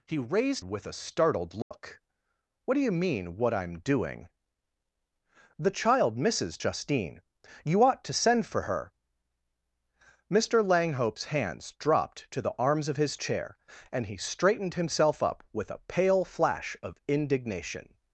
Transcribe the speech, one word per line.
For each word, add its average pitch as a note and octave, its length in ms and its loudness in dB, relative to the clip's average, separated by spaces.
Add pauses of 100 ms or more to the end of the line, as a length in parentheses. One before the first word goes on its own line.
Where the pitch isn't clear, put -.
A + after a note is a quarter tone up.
He D#3+ 100 -4
raised F#3 480 -2
with G2 220 -8
a D#2 80 -10
startled G2 600 0
look. - 460 -12 (640)
"What C4 120 0
do C#4+ 40 2
you C4 100 2
mean C3+ 460 -2
what A2+ 180 2
I'm F2 260 -4
doing?" E2 500 -2 (1300)
"The F#3+ 160 0
child G#3+ 420 2
misses C3 400 -2
Justine. F#2 680 -4 (440)
You F#3+ 180 4
ought C4 200 2
to C#3 100 -10
send A#3 320 2
for G2+ 240 -2
her." E2 240 -4 (1400)
Mister A3+ 320 4
Langhope's E3+ 600 2
hands G2+ 560 -4
dropped - 500 0
to A#2+ 140 -6
the A#2+ 160 -2
arms D3 280 2
of C#3+ 100 -4
his D3 200 -2
chair, - 400 -6 (340)
and A#2+ 140 -4
he G2 120 -10
straightened F#3+ 580 0
himself D3+ 480 0
up - 180 -2 (100)
with G#2 200 -6
a - 160 -10
pale F#3+ 360 2
flash - 600 -2
of F#2 240 -12
indignation. C3 880 -2 (180)